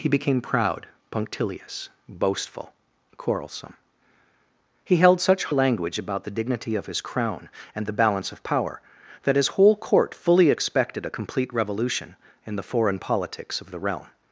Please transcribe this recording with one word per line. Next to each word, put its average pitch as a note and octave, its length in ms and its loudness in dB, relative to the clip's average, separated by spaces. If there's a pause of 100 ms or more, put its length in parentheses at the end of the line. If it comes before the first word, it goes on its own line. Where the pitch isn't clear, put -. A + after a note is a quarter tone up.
He D#3 80 0
became C3+ 320 2
proud, A2 460 -2 (240)
punctilious, - 760 -6 (200)
boastful, G2 640 -4 (440)
quarrelsome. - 580 -6 (1080)
He F3+ 140 4
held F3+ 240 6
such F#3+ 320 0
language B2 500 0
about G2 240 -4
the G#2 80 -10
dignity A2+ 460 -4
of F#2 100 -4
his F2+ 140 -6
crown A2+ 480 -4 (260)
and G#2+ 100 -4
the G#2 140 -4
balance G#2 320 2
of - 140 -18
power G2+ 360 -2 (440)
that C#3 100 2
his C#3 240 0
whole G3+ 160 8
court F#3 400 2
fully F3 360 4
expected A2+ 540 -2
a D#2+ 60 -6
complete B2 420 -4
revolution G#2+ 640 -4 (320)
in G#2+ 80 -6
the G2 80 -4
foreign G#2 380 0
politics - 600 -4
of E2+ 120 -14
the E2+ 80 -8
realm. F#2+ 260 -6 (240)